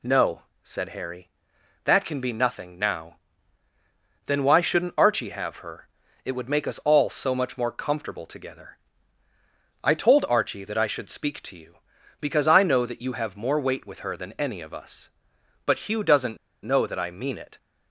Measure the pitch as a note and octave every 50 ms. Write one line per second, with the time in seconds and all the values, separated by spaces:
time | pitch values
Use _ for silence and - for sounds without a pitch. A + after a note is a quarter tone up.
0 | - B2 C3+ C3+ A#2+ F2+ E2 - _ _ _ _ _ - - G2 F#2 F2 - G2+
1 | F2+ E2+ F2 F2+ F#2+ _ _ _ _ _ _ _ _ _ _ _ _ - E3 G3
2 | - - D#3 C3+ B2 B2 A2+ A2 B2+ B2 - - F2+ F2+ F2+ F2+ G#2 G#2 F#2 E2
3 | E2 E2+ - _ _ _ _ _ _ _ _ _ _ _ _ _ _ _ _ _
4 | _ _ _ _ _ - C#3+ C#3+ C3+ C3+ D3 F3 E3+ - - F3 F3 F3 - -
5 | E3 G#3 G3+ - B2 G2 - F#2+ F2+ E2+ - - - E2+ E2 E2+ - _ _ _
6 | _ _ _ _ _ B2+ C3 B2 A#2+ A#2+ D3 D3 C#3 C#3 A#2+ - _ D3 D3+ D3
7 | B2 G2+ - - - C3 B2+ B2+ B2+ B2+ - - A#2+ A#2+ - - - - D3 D3+
8 | - - F2+ F2 E2 - - F#2 F2 E2+ D#2+ D#2+ D#2+ - - _ _ _ _ _
9 | _ _ _ _ _ _ _ _ _ _ _ _ _ _ _ _ - B2 D#3 D#3
10 | - A3+ C4+ D4 - - B2 A#2 G#2+ - - G2+ G2 F#2+ G#2 A2 A2 G#2+ - -
11 | G#2+ - - - - D3 C#3+ - - - F#2+ E2+ D#2+ E2 _ _ _ _ _ _
12 | _ - _ _ - C#3+ - D#3 C#3 D#3 D#3+ F#3 G3+ F3 C#3 B2 B2 A#2 B2 -
13 | A#2+ C3 A#2 A2+ A#2 G#2 F2 G2 A2 B2+ D3 D#3 C3 C3 C3 C3+ - G#2 F#2 -
14 | - G2 F2+ E2+ F2+ F#2+ - - D3 C3+ G#2+ F2+ D#2+ D#2 E2 D#2+ - - - -
15 | - _ _ _ _ _ _ _ _ _ _ _ _ - C3+ - - - A3 A3+
16 | F#3+ D#3+ D3+ C#3 B2 A#2 A2 - _ _ _ _ - A2+ C3+ C3+ A#2 F#2+ F#2+ F#2
17 | F2+ F2 F2 F#2 A#2+ C#3 A2+ E2+ D2+ - - _ _ _ _ _ _ _